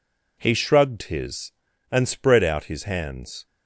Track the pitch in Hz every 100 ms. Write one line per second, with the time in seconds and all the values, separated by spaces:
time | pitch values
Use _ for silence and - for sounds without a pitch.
0 | _ _ _ _ 120 117 - 147 143 110
1 | - 78 65 - - _ _ _ _ 127
2 | 127 - 135 120 85 76 - 78 - 90
3 | 76 65 60 - - _